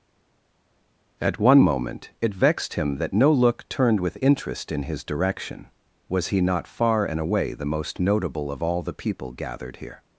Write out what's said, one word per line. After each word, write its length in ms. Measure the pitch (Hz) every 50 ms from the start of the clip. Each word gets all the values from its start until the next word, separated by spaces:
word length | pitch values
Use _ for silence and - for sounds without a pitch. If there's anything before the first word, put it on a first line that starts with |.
| _ _ _ _ _ _ _ _ _ _ _ _ _ _ _ _ _ _ _ _ _ _ _ _
At 160 | 92 95 92
one 240 | - 104 120 139 143
moment 520 | 110 82 71 65 60 57 57 - - - _ _
it 120 | - 110 101
vexed 400 | 92 131 147 165 - - - -
him 240 | - 76 73 69
that 160 | 69 82 80 -
no 180 | 104 127 151
look 340 | 156 127 123 120 120 - - _
turned 320 | - - 131 120 113 101
with 160 | 90 85 - -
interest 480 | - 139 143 - - - 64 - - -
in 140 | 80 73 69
his 220 | 76 80 69 -
direction; 640 | - 76 73 90 95 95 - - - - 50 - - _ _ _ _ _ _ _ _
was 180 | 92 92 85
he 140 | - 101 95
not 260 | 90 90 90 85 -
far 380 | - - - 117 117 113 110 101
and 160 | 78 78 80
away 320 | 80 82 104 101 78 60 58
the 180 | 58 71 73
most 300 | 78 78 78 - - -
notable 500 | 90 95 104 107 87 78 64 76 73 69
of 100 | 71 67
all 220 | 82 82 87 87 80
the 160 | 87 82 -
people 320 | - 110 98 - 67 64
gathered 460 | 62 - 78 64 60 57 64 64 64
here? 260 | - 65 58 - - _ _ _